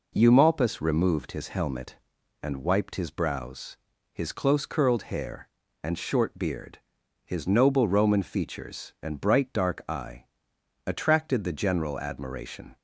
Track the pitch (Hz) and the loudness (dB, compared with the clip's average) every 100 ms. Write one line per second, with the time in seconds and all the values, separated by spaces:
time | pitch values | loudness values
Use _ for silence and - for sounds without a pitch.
0 | _ 98 117 127 160 - 120 - 80 78 | _ 4 6 8 6 4 -2 0 0 2
1 | 92 80 - 76 - 98 78 64 67 - | 2 0 -2 -8 -6 -4 -2 -4 -10 -18
2 | _ _ _ _ 76 67 71 95 101 - | _ _ _ _ -8 -4 0 0 -2 -6
3 | 82 - 80 69 62 67 - - _ _ | -6 -2 -2 -2 -8 -12 -16 -18 _ _
4 | _ - 82 - 135 147 - - 135 120 | _ -8 -6 -2 0 0 -2 0 2 0
5 | - 82 62 55 - _ _ _ 80 87 | -2 -6 -6 -10 -16 _ _ _ -4 -4
6 | - 131 113 - 87 62 - - _ _ | -2 0 0 -2 -4 -4 -10 -20 _ _
7 | _ _ _ 87 73 107 135 135 107 101 | _ _ _ -4 2 4 6 4 2 4
8 | 107 104 92 101 78 - 62 - - _ | 4 2 0 -4 -4 -8 -12 -14 -16 _
9 | 78 73 101 123 131 110 92 85 - 78 | -8 -2 2 2 2 0 0 -2 -8 -8
10 | 57 60 _ _ _ _ _ _ - 92 | -8 -14 _ _ _ _ _ _ -8 -4
11 | - 156 - 120 90 78 101 90 78 71 | 2 0 2 -2 -2 -2 0 2 0 -4
12 | 71 71 67 65 58 - 62 - | -6 -6 -8 -8 -10 -14 -16 -18